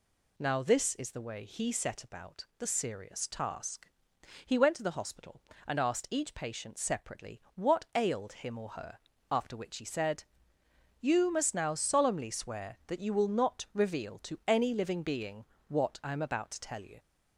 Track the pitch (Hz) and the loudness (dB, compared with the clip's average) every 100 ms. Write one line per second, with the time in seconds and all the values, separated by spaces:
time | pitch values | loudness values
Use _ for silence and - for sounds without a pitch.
0 | _ _ _ _ 143 135 135 262 - - | _ _ _ _ 0 0 6 6 6 -2
1 | 127 120 117 107 104 - 233 233 127 107 | -6 -8 -8 -8 -8 -4 -2 0 -2 -4
2 | - 90 92 - - _ 202 - 127 101 | -12 -12 -12 -14 -16 _ -2 -2 -2 -6
3 | 95 - - - 127 - - - - _ | -10 -8 -6 -2 -4 -4 -8 -10 -14 _
4 | _ _ - - - 254 277 320 190 151 | _ _ -20 -20 0 6 6 4 -4 -2
5 | 104 - - - _ - - 143 123 120 | -6 -10 -18 -20 _ -12 -4 2 2 0
6 | - 254 302 - 120 113 113 - - 131 | -2 -4 -4 -6 -8 -6 -10 -6 -2 -2
7 | - - 101 110 _ - 220 320 - 240 | -4 -14 -12 -14 _ -2 2 2 2 0
8 | 214 113 101 - 127 117 110 - - - | 2 0 -4 -8 -8 -6 -8 -10 -12 -14
9 | _ _ _ 156 - 113 - - - - | _ _ _ 0 0 -10 -8 -10 -6 0
10 | 156 151 - _ _ _ _ _ _ _ | 0 0 -8 _ _ _ _ _ _ _
11 | 247 349 359 320 302 185 156 156 - 285 | 4 6 6 2 0 2 0 0 4 6
12 | 277 185 113 - - 107 98 117 - 180 | 6 2 -4 -6 -6 -6 -6 -12 -6 -4
13 | 202 202 202 214 254 - - 202 208 160 | 0 4 4 4 2 0 -6 0 2 2
14 | 104 107 - 156 - 226 247 226 180 175 | -4 -10 -10 -4 4 4 4 2 0 0
15 | 160 135 104 104 113 _ _ 147 131 - | 0 -2 -4 -8 -18 _ _ 2 2 0
16 | 139 139 151 117 104 - - 113 92 113 | -4 -2 -2 -2 -4 -10 -8 -10 -10 -18
17 | _ _ _ | _ _ _